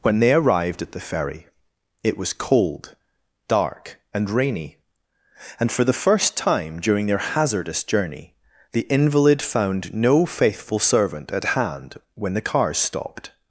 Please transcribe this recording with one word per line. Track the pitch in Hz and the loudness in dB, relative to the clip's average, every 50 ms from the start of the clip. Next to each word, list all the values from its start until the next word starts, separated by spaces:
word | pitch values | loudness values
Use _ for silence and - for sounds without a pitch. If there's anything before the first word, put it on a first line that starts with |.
When | - 117 107 107 | 2 2 4 6
they | 117 120 139 | 6 6 6
arrived | 165 156 131 98 87 85 90 90 - | 4 4 4 2 2 0 -2 -4 -4
at | 90 - - | -8 -8 -8
the | - | -14
ferry, | - - - 82 73 71 73 80 - _ _ _ _ _ _ _ _ _ _ _ - | -10 -6 -4 -4 -4 -4 -6 -10 -16 _ _ _ _ _ _ _ _ _ _ _ -2
it | 110 - | -2 0
was | 92 92 - - | 0 -6 -6 -6
cold, | _ - - 139 120 98 82 71 - - - - _ _ _ _ _ _ _ _ _ _ | _ 0 4 4 4 4 2 -2 -8 -16 -20 -20 _ _ _ _ _ _ _ _ _ _
dark, | - 117 104 92 73 - - - - - _ _ _ - | 0 0 0 0 -2 -6 -12 -18 -20 -20 _ _ _ -4
and | 101 104 98 | -4 -4 0
rainy; | 104 120 135 139 117 85 78 73 _ _ _ _ _ _ _ _ _ _ _ _ _ - - - - - | 0 0 0 0 -4 -6 -8 -12 _ _ _ _ _ _ _ _ _ _ _ _ _ -20 -20 -20 -4 -2
and | 117 120 | -2 -2
for | - - 123 | 0 0 2
the | 123 127 | 2 0
first | - - 185 208 202 - - - | 2 2 2 2 4 2 -2 -2
time | - - 190 160 110 80 78 80 85 | -2 -2 0 -2 -2 -4 -6 -8 -4
during | 90 110 104 104 104 | 0 0 0 2 2
their | 101 101 98 | 0 0 -2
hazardous | - - - 151 156 139 110 95 82 82 80 - - | -2 -2 0 0 0 0 -2 -4 -4 -4 -6 -8 -4
journey | - - 104 95 80 71 - - - _ _ _ _ _ _ _ _ - | 0 0 0 0 -2 -8 -14 -16 -20 _ _ _ _ _ _ _ _ -4
the | 117 - - | -4 0 0
invalid | 143 135 147 151 147 147 143 147 147 139 | 2 2 2 4 4 4 6 6 4 4
found | - - - 120 104 95 95 95 92 - - | 0 -2 0 0 0 2 0 -2 -4 -6 -4
no | 107 113 123 139 156 175 | 0 2 4 4 4 2
faithful | - - - 135 110 101 - - - 104 104 | 0 0 2 2 2 2 -2 -8 -4 -2 -2
servant | - - - 113 104 92 71 76 71 - | 0 2 2 2 2 0 -2 -8 -8 -6
at | - 98 - | -6 -4 -2
hand | - - 135 120 92 73 69 65 65 - - _ _ _ | -2 0 0 -2 -2 -4 -10 -12 -16 -18 -20 _ _ _
when | - 104 92 95 | -6 -4 -2 -2
the | 107 | -2
cars | - - - 143 113 87 - | -4 0 0 0 0 0 0
stopped. | - - - - 78 - - - - - - _ _ _ _ | -2 -2 -2 -4 -6 -8 -8 -12 -14 -18 -18 _ _ _ _